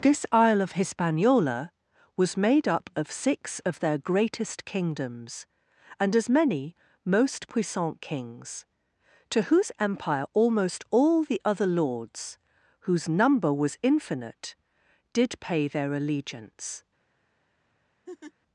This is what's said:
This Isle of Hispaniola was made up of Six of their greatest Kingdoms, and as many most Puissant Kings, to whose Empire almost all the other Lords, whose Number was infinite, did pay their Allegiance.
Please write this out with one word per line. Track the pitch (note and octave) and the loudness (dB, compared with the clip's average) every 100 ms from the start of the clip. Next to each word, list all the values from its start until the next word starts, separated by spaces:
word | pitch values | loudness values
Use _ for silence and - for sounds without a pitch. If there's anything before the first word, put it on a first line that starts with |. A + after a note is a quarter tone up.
This | C4+ D4 - | 4 2 2
Isle | A3+ A3+ G#3 | 4 4 4
of | F#3+ | 0
Hispaniola | F3 F#3+ - E3+ D#3 A3 C4 D3 A#2+ E3 _ _ _ _ - | -2 -4 -2 -2 2 4 4 2 -2 -8 _ _ _ _ -2
was | F#3 | -2
made | - G#3 C#4+ B3 | 2 2 4 2
up | E3+ - | -2 -4
of | - D#3 | -6 -6
Six | - C4 C#4+ - - F#3 | -4 -2 -2 -6 -6 -6
of | - | -2
their | E3 D3+ | -2 -2
greatest | - F#3 A3+ - A3 - | 0 0 0 -2 -8 -8
Kingdoms, | - G3 F3 D3+ C3 A#2+ A#2 - - _ _ _ _ - | -8 -4 -4 -4 -8 -10 -14 -16 -18 _ _ _ _ -2
and | G3 | 2
as | A3+ A3 | 2 4
many | C4+ D#4 D3+ C#3+ _ _ _ | 4 4 0 -6 _ _ _
most | F#3 G3 C4 - - | 0 2 2 -2 -6
Puissant | A#3 G3+ G3 E3 - | -4 -4 -4 -4 -6
Kings, | - D3 A#2+ A#2+ C3+ - - _ _ _ _ _ _ | -8 -8 -8 -14 -16 -18 -20 _ _ _ _ _ _
to | A3+ - | -2 4
whose | E4+ G#4+ - | 2 2 -2
Empire | G#3 G3 - C#3+ C3+ | -2 -2 -2 -2 0
almost | G#3 A#3 A3 F#3 - - | 2 4 4 0 -4 0
all | A3+ D4+ E4 | 4 4 4
the | D4+ B3 | 2 -2
other | G#3 G3+ G3 | 0 0 0
Lords, | F3 D3 A#2+ A2+ - - - _ _ _ _ - | 2 0 -2 -8 -14 -16 -16 _ _ _ _ -2
whose | F3 E3 | -2 0
Number | E3 B3 C4+ E3+ | 2 4 4 2
was | C#3+ D3 - | 0 -2 0
infinite, | B3+ D4+ - C3+ A2+ - - - _ _ _ _ _ | 0 0 0 -8 -8 -12 -18 -18 _ _ _ _ _
did | A#3 A#3+ - | 0 0 -2
pay | - E3 C#3+ | -4 -2 0
their | D3+ C#3+ | -2 -2
Allegiance. | C#3+ D3 D3 - B2 G#2+ _ - - _ _ _ _ _ _ _ _ _ _ _ _ - F4 D4+ _ _ | -2 -2 -4 -6 -16 -18 _ -14 -14 _ _ _ _ _ _ _ _ _ _ _ _ -20 -18 -18 _ _